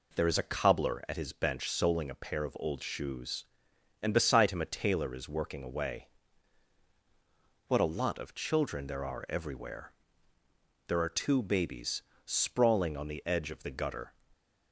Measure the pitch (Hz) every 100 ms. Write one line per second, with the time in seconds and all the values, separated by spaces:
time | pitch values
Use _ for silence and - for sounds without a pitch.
0 | _ - 85 80 - - 101 82 71 60
1 | - 78 71 - 78 67 - - 87 82
2 | 71 67 - 80 73 - 78 71 - -
3 | 71 64 62 - - _ _ _ _ _
4 | 107 107 - 117 107 90 80 - 104 90
5 | 69 64 65 76 73 73 65 67 69 58
6 | - _ _ _ _ _ _ _ _ _
7 | _ _ _ _ _ _ _ 123 82 87
8 | 123 - 58 - - 156 147 143 139 139
9 | 135 120 - 87 80 60 60 55 - _
10 | _ _ _ _ _ _ _ _ - 85
11 | 82 - - 135 98 98 82 64 57 -
12 | _ _ - - - - 120 107 85 73
13 | 76 76 - 87 73 73 73 67 73 60
14 | 58 _ _ _ _ _ _